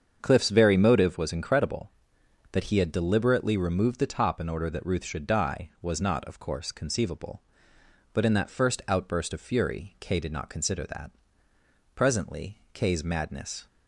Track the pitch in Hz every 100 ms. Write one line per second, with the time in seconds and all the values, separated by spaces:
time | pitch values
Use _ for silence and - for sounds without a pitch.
0 | _ _ - 127 - 104 107 95 107 120
1 | 92 - 80 85 - 135 - - - _
2 | _ _ _ _ _ 95 - 101 87 87
3 | 85 107 120 123 - 104 87 87 117 120
4 | 135 - 104 - 82 82 82 78 87 90
5 | - 82 73 107 73 - - _ 87 80
6 | 98 78 - - - 69 - - 80 -
7 | 107 76 - - _ _ _ _ _ _
8 | _ - 113 104 - - 127 - - 95
9 | - 85 - 85 - 123 82 55 95 _
10 | - 87 78 76 - 82 - 87 - -
11 | 76 _ _ _ _ _ _ _ _ -
12 | 131 113 - 76 92 - _ - 104 87
13 | 78 82 76 69 - - - _